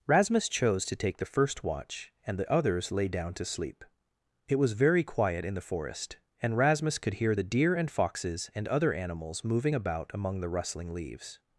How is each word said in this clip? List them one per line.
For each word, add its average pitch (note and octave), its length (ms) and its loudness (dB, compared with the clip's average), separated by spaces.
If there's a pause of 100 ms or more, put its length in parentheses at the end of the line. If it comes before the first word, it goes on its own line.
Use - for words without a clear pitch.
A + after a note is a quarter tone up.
Rasmus G3+ 420 4
chose G2+ 360 2
to - 100 -4
take G2 220 0
the - 100 -2
first - 360 0
watch, - 480 -6 (140)
and G2 140 -2
the - 120 -2
others A#2 400 2
lay G2 160 2
down F#2 280 -2
to F#2 100 -6
sleep. - 400 -6 (640)
It C3+ 100 2
was C3+ 140 4
very D3+ 320 4
quiet F2+ 400 0
in G2 100 -2
the F#2 60 -4
forest, - 560 -6 (240)
and A2+ 160 0
Rasmus D3+ 420 2
could G#2 160 -2
hear A2 220 2
the G2+ 100 0
deer C3 300 2
and E3+ 160 0
foxes F2 640 -2
and G#2+ 140 -4
other D3 260 2
animals E2 500 -6
moving A#2+ 320 0
about F#2 400 -4
among F#2+ 280 -4
the F2 80 -4
rustling E2+ 440 -4
leaves. D2+ 460 -10 (200)